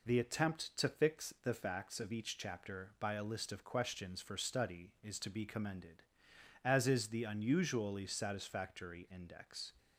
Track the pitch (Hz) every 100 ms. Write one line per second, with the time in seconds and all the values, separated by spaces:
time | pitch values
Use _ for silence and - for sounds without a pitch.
0 | 113 120 120 - 160 160 - - 135 -
1 | 151 156 - - 127 113 101 92 - -
2 | 104 113 107 - 104 90 - 95 95 -
3 | 107 104 107 113 - 101 - 123 117 -
4 | 95 90 - 98 - 131 107 87 87 _
5 | 107 101 - 104 104 110 104 92 85 82
6 | _ _ - - - - 123 135 123 131
7 | 107 113 113 107 110 160 165 123 104 101
8 | 95 - 104 101 - 104 95 - 90 85
9 | 90 92 87 82 - - - - _